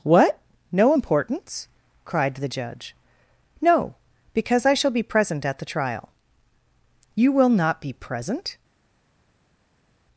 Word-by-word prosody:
"What! - - +6 0.3
No 215 +10 +5
importance?" 255 - -1 0.4
cried 140 -6 -1
the 140 +1 -5
judge. 120 -1 -9 0.6
"No; 340 +1 +3 0.4
because 240 +3 +1
I 275 - +7
shall 280 0 +2
be 235 -1 0
present 200 -9 0
at 135 -1 -3
the - - -10
trial." - - -5 1.1
"You 255 +6 +4
will 265 -2 +5
not 165 -8 +2
be 140 -4 -7
present?" 130 - -7
215 Hz, 120 wpm, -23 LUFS, -, 1.1 s, I